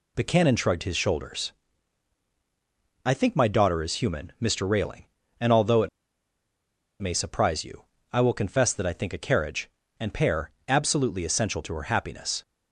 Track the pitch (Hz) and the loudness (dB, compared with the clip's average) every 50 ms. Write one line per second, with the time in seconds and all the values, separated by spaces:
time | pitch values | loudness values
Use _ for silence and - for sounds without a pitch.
0 | _ _ _ - 120 - - 175 180 147 120 - - 107 90 80 - 98 85 - | _ _ _ -6 -4 2 2 4 4 4 2 2 2 0 0 0 -2 -4 -4 -2
1 | - 107 85 73 67 - - - - - _ _ _ _ _ _ _ _ _ _ | 0 0 0 -2 -4 -10 -10 -10 -10 -10 _ _ _ _ _ _ _ _ _ _
2 | _ _ _ _ _ _ _ _ _ _ _ _ _ _ _ _ _ _ _ _ | _ _ _ _ _ _ _ _ _ _ _ _ _ _ _ _ _ _ _ _
3 | _ - 139 - 254 247 - 139 123 107 95 113 101 95 87 82 80 80 - - | _ -2 0 2 0 0 4 4 2 4 6 4 4 4 4 0 -2 -4 -4 -2
4 | 131 104 80 71 67 - - _ 117 107 - - 98 95 107 104 85 - - - | -2 -2 -2 -4 -8 -14 -8 _ -2 -2 -2 -2 0 0 0 0 0 -2 -6 -14
5 | - _ _ _ _ _ _ _ 120 117 117 113 104 101 117 113 104 90 _ _ | -20 _ _ _ _ _ _ _ 2 4 6 6 6 6 4 2 2 0 _ _
6 | _ _ _ _ _ _ _ _ _ _ _ _ _ _ _ _ _ _ _ _ | _ _ _ _ _ _ _ _ _ _ _ _ _ _ _ _ _ _ _ _
7 | 92 90 85 - - 87 - - 110 92 80 - - 64 - - _ _ _ _ | -6 -4 -4 -4 -4 -6 0 0 0 0 0 -2 -8 -10 -14 -18 _ _ _ _
8 | _ _ - 120 127 123 113 - 107 90 - 135 123 - - - 92 90 85 - | _ _ 0 2 2 2 2 0 -4 -2 2 2 2 2 0 -2 -4 -4 -2 -4
9 | 110 87 - 78 - - 135 101 76 76 73 - - _ _ _ _ _ _ _ | -6 -6 -6 -10 -2 0 0 0 0 -2 -6 -10 -12 _ _ _ _ _ _ _
10 | 113 104 - - 156 123 82 80 78 - _ _ _ - 131 147 151 - - 151 | -8 -8 -2 0 0 0 0 -2 -4 -8 _ _ _ 0 0 0 2 0 0 0
11 | 131 117 87 95 82 80 - - 113 101 - 82 76 - 87 78 71 - 113 104 | 0 0 -2 -4 -4 -2 -2 -2 -2 -2 -4 -6 -6 -6 -8 -8 -4 -2 -2 -2
12 | - - 62 - - - - - _ _ _ _ _ _ | -2 -4 -14 -10 -8 -8 -8 -8 _ _ _ _ _ _